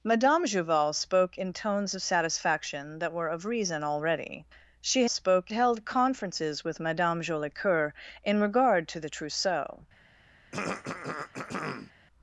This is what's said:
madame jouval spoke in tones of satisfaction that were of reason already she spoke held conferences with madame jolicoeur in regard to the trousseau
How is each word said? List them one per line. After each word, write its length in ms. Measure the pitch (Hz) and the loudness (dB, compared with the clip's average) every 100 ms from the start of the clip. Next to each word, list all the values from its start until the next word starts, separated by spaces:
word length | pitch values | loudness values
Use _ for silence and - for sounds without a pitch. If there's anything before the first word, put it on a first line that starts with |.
madame 440 | 214 226 262 320 320 | 2 4 6 4 2
jouval 480 | 196 165 156 151 | 0 4 4 4
spoke 420 | 151 - 185 185 - | 0 2 4 4 0
in 160 | 185 | -6
tones 400 | - 214 202 202 | -2 -2 0 -2
of 80 | 190 | -4
satisfaction 960 | - 175 165 - 175 156 - 147 147 160 | 0 2 2 0 0 0 -2 -8 -8 -4
that 160 | 165 | -4
were 140 | 165 165 | -2 -2
of 180 | 165 | -4
reason 380 | 196 240 190 156 | -4 -2 -2 -2
already 600 | 147 147 160 156 - 131 - - - _ | -2 0 2 0 -2 -14 -18 -20 -20 _
she 240 | - 262 240 | -2 2 2
spoke 420 | - - 185 - | 2 2 2 2
held 320 | 220 247 233 | 2 2 2
conferences 800 | - 254 254 262 196 - 156 147 | -2 2 2 0 -6 -4 -4 -4
with 160 | 165 160 | -6 -4
madame 420 | 160 165 175 170 | -2 2 2 0
jolicoeur 680 | 160 156 147 - 202 165 151 - - - | -2 -4 -4 -2 2 2 2 -4 -20 -8
in 160 | 202 208 | 0 2
regard 480 | 208 226 254 185 160 | 2 4 4 4 0
to 120 | 170 | -8
the 80 | 156 | -10
trousseau 760 | - 151 - 196 160 - - - _ _ _ _ _ _ 196 180 185 - 175 151 151 147 - 185 190 156 135 - _ _ _ | -8 -6 -2 0 0 -4 -12 -20 _ _ _ _ _ _ -8 -6 -8 -10 -10 -10 -10 -10 -12 -10 -8 -8 -10 -14 _ _ _